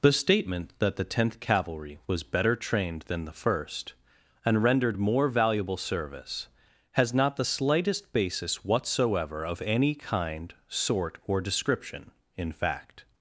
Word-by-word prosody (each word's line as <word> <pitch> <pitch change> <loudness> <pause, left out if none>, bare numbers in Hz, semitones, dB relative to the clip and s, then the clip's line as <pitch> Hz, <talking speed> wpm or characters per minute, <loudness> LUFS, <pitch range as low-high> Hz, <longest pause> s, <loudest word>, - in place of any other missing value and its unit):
The 145 - +9
statement 140 - +2
that - - +2
the - - -1
Tenth 115 0 0
Cavalry 80 - -1
was 90 -4 -1
better 115 +6 +2
trained 95 -9 -2
than 85 -2 -5
the 80 - -11
First, - - -2 0.5
and 110 -1 +3
rendered 120 -3 +4
more 110 +9 +3
valuable 110 -6 +2
service, 95 - -5 0.4
has 125 -2 +3
not 140 +2 +3
the 130 - 0
slightest 170 - +1
basis 90 -3 0
whatsoever 100 - +1
of 85 +1 -4
any 130 +7 +3
kind, 85 - -4
sort, - - 0
or 95 -1 0
description, 95 0 -2 0.2
in 85 -3 -5
fact. 75 - -4
110 Hz, 140 wpm, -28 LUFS, 85-130 Hz, 0.5 s, The